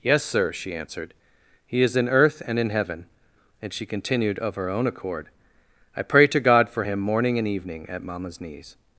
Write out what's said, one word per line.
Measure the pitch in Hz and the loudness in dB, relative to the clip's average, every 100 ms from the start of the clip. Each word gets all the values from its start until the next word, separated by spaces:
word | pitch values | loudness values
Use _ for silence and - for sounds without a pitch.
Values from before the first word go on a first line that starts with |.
Yes, | 120 147 | 2 2
Sir," | - 110 87 | 2 0 0
she | - 92 | -2 -8
answered." | 82 76 - 80 - _ _ _ _ | -8 -8 -10 -12 -14 _ _ _ _
He | _ 123 | _ 0
is | 127 | 2
in | 123 120 | 2 2
earth | 131 147 - | 4 4 2
and | - 117 | -4 -2
in | 113 | 0
Heaven;" | 107 101 82 87 _ _ _ _ _ | 0 -2 -6 -12 _ _ _ _ _
and | 104 | -10
she | - | -10
continued | 107 104 - 127 107 98 | -8 -8 -2 0 0 -2
of | 110 | -4
her | 101 92 | -4 -4
own | 101 123 | -2 -2
accord," | - 92 82 80 _ _ _ _ _ _ | -4 -8 -8 -10 _ _ _ _ _ _
I | - | -10
pray | - 143 143 | 4 6 6
to | 156 | 4
God | 123 120 113 | 6 4 4
for | - | -2
him | 107 101 | -4 -2
morning | 98 110 123 120 | 0 0 0 0
and | 110 | -2
evening | 101 90 80 - | -4 -6 -12 -10
at | 90 | -10
mamma's | 87 90 90 - | -8 -8 -10 -10
knees." | 85 73 - - _ | -14 -14 -18 -20 _